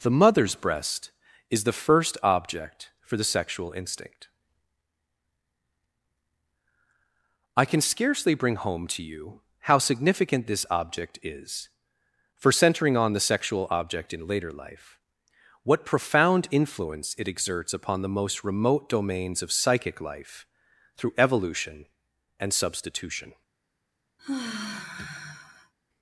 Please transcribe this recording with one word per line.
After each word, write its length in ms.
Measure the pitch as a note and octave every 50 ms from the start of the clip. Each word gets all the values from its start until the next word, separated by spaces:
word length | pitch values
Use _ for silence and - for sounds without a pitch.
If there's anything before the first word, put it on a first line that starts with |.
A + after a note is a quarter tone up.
The 80 | - A#2+
mother's 460 | B2 C#3+ F#3+ A3+ G#3+ D#3 A#2 F#2 -
breast 560 | - - F#2 D#2+ D2 D2 - - - - - _ _ _ - - _ _ _
is 120 | A#2 A2 G2+
the 140 | A#2 G#2+
first 400 | - - - D#3 E3 D#3+ - - - -
object 680 | G2+ F#2 F2+ F2+ - - E2 D#2 D2+ _ _ - - _ _
for 160 | _ - B2
the 60 | G#2 G#2+
sexual 500 | - - G2 E2+ - - - F2+ E2+ F2
instinct; 560 | F#2 F#2 F2+ - - - - _ _ - _ _ _ _ _ _ _ _ _ _ _ _ _ _ _ _ _ _ _ _ _ _ _ _ _ _ _ _ _ _ _ _ _ _ _ _ _ _ _ _ _ _ _ _ _ _ _ _ _ _ _ _ _ _ _ _ _ _ _ _ _ _ _ _ _ _
I 80 | A#2+ C3+
can 160 | - - D#3
scarcely 520 | - - - - A3+ C#4 C#4+ - - F#3 D#3
bring 220 | C3 C3 B2 A2+
home 320 | F#2+ - G#2 F2+ E2 F2 E2+ -
to 80 | -
you 400 | E2+ D#2 D#2+ D#2 D2+ F#2 G#2+ - _ _ _ _
how 180 | - - C#3+ C#3
significant 680 | - - C#3 A#2 C3+ F3 F#3 - F#3+ - C#3+ C3 A2+
this 200 | A2+ G#2 F#2+ - -
object 480 | F2+ E2+ E2 D#2+ - - F2 - - - -
is 460 | E2 D2+ C#2+ C2+ - - - - _ _ _ _ _ _ _ _ _ _ _ _ _ _
for 160 | _ - C#3
centering 440 | B2+ - F3 E3+ D#3 - E3 D3 C3
on 180 | A#2+ A2+ A2 G#2
the 140 | G2+ - -
sexual 400 | A2 G2 - - A2 F#2+ F#2+ -
object 420 | F2 E2+ E2+ E2+ - E2 D#2+ -
in 140 | F2 E2 D#2+
later 260 | F2 G2+ G2+ F2 E2
life, 460 | D2 C#2+ C#2 C#2+ D2+ - - - - _ _ _ _ _ _ _ _ _ _ _ _ _
what 240 | _ A#2+ D3+ D#3+ -
profound 600 | - - C3+ - - - D3 D#3 F3 F#3 F3+ E3 -
influence 640 | C#3 C#3+ D3+ - - - F#2 D#2 D#2 D2+ C#2+ - -
it 120 | - G#2+ G2
exerts 440 | F2+ - - G2 F2+ E2+ E2+ -
upon 300 | - F#2 - - G2 F#2+
the 140 | F#2+ F#2+ G2
most 280 | G2+ G2+ G2 - - -
remote 460 | G2+ G2 G2+ A2 B2 C#3 D3 C#3+ _
domains 500 | B2+ A2 G2+ G2 F#2 F#2 F#2 F2+ F2 -
of 180 | F2+ E2 - -
psychic 400 | - C3 B2+ B2 - F2+ D#2 -
life 480 | D#2+ D2+ D2 D2 C#2+ - - - - _ _ _ _ _ _ _ _ _ _
through 180 | - - A#2 -
evolution 680 | - B2+ C3+ C3 A2 F#2 E2+ D#2 - - D#2+ D#2 D2+ D2 _ _ _ _ _ _ _ _ _ _ _
and 140 | G2 G2
substitution. 840 | - - G2 F2 E2+ - - F2 - - - E2+ - - - D#2 - _ _ _ _ _ _ _ _ _ _ _ _ _ _ _ _ _ - - C#4 C4 A#3+ A3+ A3+ G#3+ G#3+ G#3 G3+ F#3+ F3 - - - - - D3+ - - - - - - - - - _ _ _ _ _ _ _ _